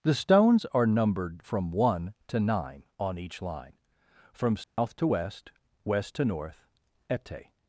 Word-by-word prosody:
The 155 -1 +4
stones 205 - +7
are 120 -3 +4
numbered 95 -7 +1
from 90 -2 -4
one 95 -2 +1
to 120 - -2
nine 90 -11 -2 0.2
on 95 -3 -3
each 90 -1 -11
line, 80 -8 -9 0.6
from 120 -3 0
south 115 +3 -4
to 165 - +1
west, 85 - -2 0.3
west 100 -1 -2
to 145 - 0
north, 80 - -5 0.4
ete. - - -7
100 Hz, 150 wpm, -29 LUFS, 85-120 Hz, 0.6 s, stones